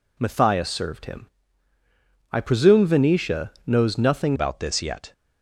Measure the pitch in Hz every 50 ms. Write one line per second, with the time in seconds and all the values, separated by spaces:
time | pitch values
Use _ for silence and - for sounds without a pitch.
0 | _ _ _ _ 120 110 - - 123 110 101 90 85 - - - 95 80 - -
1 | - - - - 113 _ _ _ _ _ _ _ _ _ _ _ _ _ _ _
2 | _ _ _ _ _ _ - 117 - - 131 110 135 190 208 220 208 165 165 147
3 | 135 147 175 180 - - 87 80 78 - _ _ _ - 120 120 117 113 101 -
4 | 117 131 143 - - 151 143 - 73 69 - _ - 73 - - 80 76 - -
5 | - - _ _ _ _ _ _